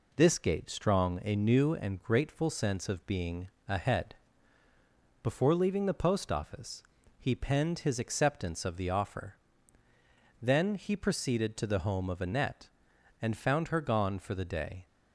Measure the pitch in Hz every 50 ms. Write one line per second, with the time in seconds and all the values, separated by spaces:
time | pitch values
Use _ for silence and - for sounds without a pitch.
0 | _ _ _ - 156 175 - - - 98 82 - - - - - - 107 101 95
1 | 92 90 87 90 - 104 104 104 104 110 120 131 143 151 165 - - 101 98 92
2 | - - 110 123 156 147 - - 160 160 - - - 104 98 92 - - 98 87
3 | _ - 101 92 87 85 85 87 92 95 _ _ _ - 101 87 - 135 120 90
4 | - - - _ _ _ _ _ _ _ _ _ _ _ _ _ _ _ _ _
5 | _ _ _ _ - 117 - - 127 139 170 175 185 196 190 196 202 196 170 -
6 | - 170 196 190 - - 85 73 73 - - - - - - - _ _ _ _
7 | _ - _ _ - 131 120 - - - 139 143 151 165 170 - - 156 120 -
8 | 110 - - - 151 147 - - - 87 80 - - 95 85 92 92 90 90 101
9 | 101 - - - - 98 - _ _ _ _ _ _ _ _ _ _ _ _ _
10 | _ _ _ _ _ _ _ _ 113 120 135 151 175 208 208 185 - - 208 185
11 | - 208 160 - - 139 120 113 110 107 - - 120 104 104 92 80 98 98 95
12 | 92 92 90 87 95 90 104 139 139 - - _ - _ _ _ _ _ _ _
13 | _ - _ _ - 113 110 - - 139 135 160 165 - 165 165 147 - 113 110
14 | 101 95 98 92 - - 104 92 92 87 87 80 73 - - 92 - _ _ _
15 | _ _